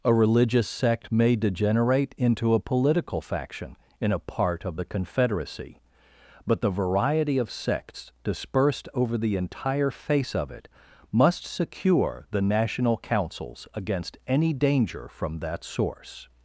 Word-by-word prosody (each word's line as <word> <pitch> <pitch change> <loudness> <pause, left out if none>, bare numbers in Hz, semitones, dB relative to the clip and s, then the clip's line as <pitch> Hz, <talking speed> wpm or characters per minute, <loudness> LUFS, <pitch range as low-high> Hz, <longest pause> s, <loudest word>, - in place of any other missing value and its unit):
A 120 - +5
religious 115 0 +4
sect 115 +4 -1
may 115 +2 +5
degenerate 115 +6 +2
into 115 -2 +2
a 110 - +4
political 135 - +1
faction - - -7 0.2
in - - +1
a - - -1
part 85 -1 -2
of 90 -4 -6
the 90 - -4
Confederacy; 100 - -3 0.7
but - - +2
the - - +2
variety 130 +11 +1
of 120 -5 -1
sects - - -5
dispersed 135 +1 0
over 125 -2 0
the 110 -3 0
entire 135 +10 -1
face 140 -6 -1
of 75 -7 -2
it - - -15 0.4
must 130 +11 +4
secure 180 +1 0
the 100 -2 0
national 115 +3 +1
councils 95 - -4
against 95 -4 -5
any 155 +6 +2
danger 140 - +1
from 80 +1 -6
that - - -6
source. - - -5
115 Hz, 140 wpm, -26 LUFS, 100-135 Hz, 0.7 s, A